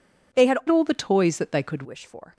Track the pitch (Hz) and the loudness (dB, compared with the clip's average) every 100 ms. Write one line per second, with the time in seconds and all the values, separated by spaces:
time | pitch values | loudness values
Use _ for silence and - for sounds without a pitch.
0 | _ _ _ - 254 269 - 330 311 - | _ _ _ 2 4 2 0 0 0 -4
1 | - 196 175 156 156 147 131 147 135 - | 0 2 2 0 -4 -4 -4 -6 -6 -8
2 | - - - | -18 -20 -20